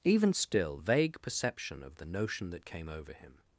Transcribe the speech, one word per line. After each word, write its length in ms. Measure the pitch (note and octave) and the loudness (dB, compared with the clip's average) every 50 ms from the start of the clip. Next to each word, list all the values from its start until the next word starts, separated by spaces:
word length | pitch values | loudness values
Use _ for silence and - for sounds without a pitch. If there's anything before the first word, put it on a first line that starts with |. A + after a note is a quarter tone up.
| _ | _
Even 300 | F3 G#3 A3 G#3+ G3+ F#3 | 6 6 6 6 4 4
;still 440 | - - - - G#2 F2 D2+ C#2+ | 2 0 2 2 2 2 2 -2
vague 460 | C#2+ D#2 F2 A#2 C#3+ D#3+ D#3+ D#3+ - | -4 2 2 4 4 4 2 -2 -6
perception 600 | - B2+ - - - B2 - - - - - C2+ C#2 | -10 -8 -6 -2 -2 -4 -4 -4 -12 -10 -10 -10 -12
of 120 | C#2 D2 | -14 -14
the 100 | - E2 | -12 -10
notion 460 | D#2+ F2 G2 G#2+ G#2 - - G2 F2 | -6 -2 -2 -2 -2 -4 -6 -6 -8
that 120 | F2 E2 _ | -8 -10 _
'came 240 | - - E2 E2 | -12 -12 -10 -8
over 240 | D#2+ D#2 D#2+ D2 - | -8 -8 -10 -10 -12
him. 280 | - - - C#2 B1+ _ _ _ _ | -16 -18 -18 -20 -20 _ _ _ _